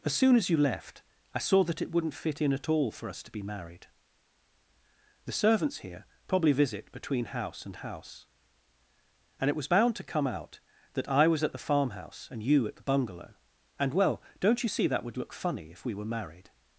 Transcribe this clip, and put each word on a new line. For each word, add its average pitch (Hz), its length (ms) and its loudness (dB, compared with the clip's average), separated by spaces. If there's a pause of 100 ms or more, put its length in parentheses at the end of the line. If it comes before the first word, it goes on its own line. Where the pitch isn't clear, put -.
As 147 100 -2
soon 262 220 6
as 220 140 2
you 170 80 4
left 131 460 0 (300)
I 123 60 -2
saw 196 240 4
that 160 180 -2
it 175 100 -4
wouldn't 160 240 0
fit 151 260 -2
in 143 120 4
at 135 160 -2
all 151 220 2
for - 160 -10
us - 160 -8
to - 80 -16
be 107 120 -6
married. 92 440 -10 (1400)
The 127 60 -6
servants 208 480 2
here 90 260 -12 (220)
probably 165 240 4
visit 123 400 0
between 123 340 -2
house 107 400 -8
and 95 120 -10
house. - 480 -12 (1120)
And 135 100 2
it - 60 0
was 143 120 -6
bound 220 320 2
to 160 60 -12
come 143 240 -2
out 87 340 -6 (340)
that 131 140 -2
I 139 180 6
was 156 160 2
at - 100 0
the - 120 -10
Farmhouse 113 640 -2
and 113 120 -8
you 123 260 4
at - 80 -8
the - 80 -20
Bungalow, 120 500 -2 (440)
and, 135 140 0
well, 156 300 2 (180)
don't - 240 2
you 135 60 0
see - 180 0
that 131 160 0
would 120 140 -8
look 127 160 -6
funny 95 400 -4
if - 120 -20
we 117 100 -2
were 101 100 -4
married?" 92 460 -6 (280)